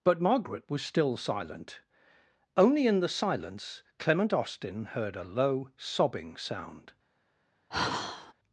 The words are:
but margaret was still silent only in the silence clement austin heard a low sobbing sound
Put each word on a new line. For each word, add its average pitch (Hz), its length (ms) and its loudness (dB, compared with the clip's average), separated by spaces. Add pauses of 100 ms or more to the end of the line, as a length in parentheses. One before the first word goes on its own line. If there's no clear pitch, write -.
but 175 160 4
margaret 185 480 0
was 147 160 -4
still 139 320 0
silent 92 680 -6 (760)
only 254 300 6
in 196 140 6
the 175 80 0
silence 104 760 -4 (160)
clement 180 340 2
austin 110 520 -4
heard 104 300 -4
a 92 80 -8
low 131 520 0
sobbing 98 640 -2
sound 82 560 -10 (1600)